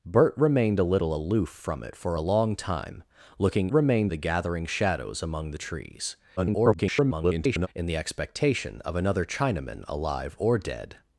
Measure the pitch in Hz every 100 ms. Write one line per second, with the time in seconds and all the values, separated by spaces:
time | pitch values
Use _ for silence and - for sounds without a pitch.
0 | 90 110 156 - 151 135 110 98 87 92
1 | 82 78 80 110 85 - - 73 55 -
2 | 90 85 80 107 113 101 - 85 - -
3 | - _ - - 98 107 92 147 143 117
4 | 104 80 82 87 85 85 82 - 98 78
5 | 52 - 85 80 78 76 - 78 50 -
6 | - - _ - 90 101 117 104 98 -
7 | 139 78 87 82 80 - 90 - 85 80
8 | 78 - - - 147 127 - 53 - 87
9 | 95 95 85 - 139 87 65 53 - 73
10 | 78 69 73 - 107 120 78 60 50 -
11 | _